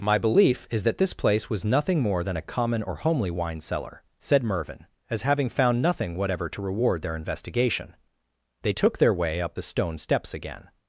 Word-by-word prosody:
"My 105 +1 +4
belief 125 - +4
is 110 -2 0
that 115 +2 0
this 190 0 +3
place 105 +1 +1
was 105 -4 -2
nothing 145 - +2
more 100 -7 0
than 95 0 -4
a 80 - -3
common 115 +6 -2
or - - -6
homely 145 - 0
wine 85 -2 -4
cellar," - - -4 0.2
said 140 -4 +4
Mervyn, 95 -7 -4 0.2
as 110 - +1
having 140 -1 +1
found 120 -1 +2
nothing 115 - -1
whatever 95 -3 -2
to 100 - -9
reward 100 -2 0
their 80 -2 -4
investigation 120 +9 -2 0.6
they - - +1
took - - +2
their - - +6
way 85 0 -2
up 85 - -5
the - - -7
stone 80 -2 +1
steps 75 - +1
again. - - -10
105 Hz, 200 wpm, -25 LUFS, 85-125 Hz, 0.6 s, their